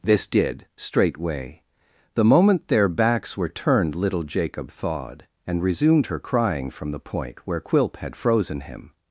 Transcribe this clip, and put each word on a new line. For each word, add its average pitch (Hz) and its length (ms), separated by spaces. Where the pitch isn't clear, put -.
This 107 240
did, 71 380
straightway. 78 840
The 113 100
moment 175 420
their 107 220
backs 113 480
were 87 120
turned, 92 460
little 90 280
Jacob 78 480
thawed, 71 540
and 87 160
resumed 143 460
her 80 120
crying 85 500
from 73 220
the 73 80
point 69 460
where 85 160
Quilp 135 360
had 69 180
frozen 104 460
him. 60 300